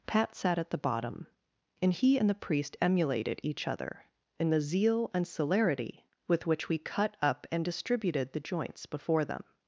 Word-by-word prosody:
Pat 220 0 +1
sat 180 -2 +1
at 165 0 -2
the - - 0
bottom, 120 -4 -3 0.5
and 185 0 +4
he 265 +8 +5
and 215 -5 +4
the 205 - +3
priest 145 -7 -2
emulated 155 -11 +2
each 150 0 -3
other - - -5 0.3
in 165 - +2
the 160 -1 +4
zeal 220 +10 +2
and 180 -1 0
celerity 155 - 0 0.2
with 170 -1 +1
which 160 -1 +1
we 160 -1 +1
cut 205 +6 -2
up 145 -1 +1
and 165 0 0
distributed 175 - -1
the 155 - -3
joints 165 +2 -5
before 155 +1 0
them. - - -6
165 Hz, 180 wpm, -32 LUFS, 145-185 Hz, 0.5 s, he